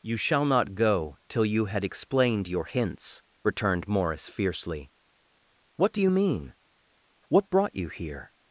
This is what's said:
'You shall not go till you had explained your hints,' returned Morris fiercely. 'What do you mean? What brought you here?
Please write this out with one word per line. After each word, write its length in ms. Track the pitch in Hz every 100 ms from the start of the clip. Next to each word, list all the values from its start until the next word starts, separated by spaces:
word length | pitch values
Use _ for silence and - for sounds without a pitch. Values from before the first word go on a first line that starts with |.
'You 160 | 110 113
shall 280 | - 147
not 300 | 147 127 87
go 420 | 95 110 98 78 71 _
till 160 | 117
you 200 | 110 107
had 180 | 104 101
explained 640 | 95 - - 135 123 107 87
your 180 | 87
hints,' 560 | 78 127 104 71 - - _ _
returned 440 | 107 - 101 90 92
Morris 400 | 104 87 78 -
fiercely. 640 | - 95 85 87 78 71 _ _ _ _ _ _ _ _
'What 180 | - 202
do 80 | -
you 120 | 190
mean? 460 | 185 196 101 65 - _ _ _ _ _ _ _
What 220 | 170 -
brought 240 | 190 202
you 140 | - 82
here? 440 | - 82 69 - _ _